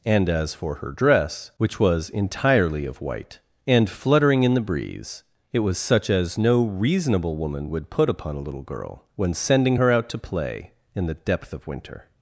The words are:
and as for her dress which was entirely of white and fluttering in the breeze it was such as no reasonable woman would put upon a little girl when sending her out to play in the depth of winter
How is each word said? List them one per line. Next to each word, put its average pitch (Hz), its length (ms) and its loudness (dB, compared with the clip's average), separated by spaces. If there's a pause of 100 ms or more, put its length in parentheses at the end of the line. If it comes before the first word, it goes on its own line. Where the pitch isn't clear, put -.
and 104 240 2
as 80 240 -2
for 76 220 -6
her 69 160 -10
dress 92 680 2
which - 220 -2
was 85 300 2
entirely 95 760 0
of 65 160 -10
white 64 380 -10 (280)
and 117 220 4
fluttering 139 540 2
in 123 100 4
the 127 80 2
breeze 58 640 -6 (280)
it 123 80 0
was 104 180 0
such - 320 2
as 92 280 0
no 120 260 4
reasonable 107 720 0
woman 73 340 -4
would 78 200 -6
put 156 200 2
upon 78 260 -6
a 71 60 -6
little 69 200 -8
girl 50 440 -12 (100)
when 90 180 0
sending 131 440 2
her 127 140 4
out 117 200 2
to 120 80 -8
play 67 540 -6 (220)
in 95 120 -2
the 80 80 -2
depth - 400 -4
of 73 140 -12
winter - 400 -12 (140)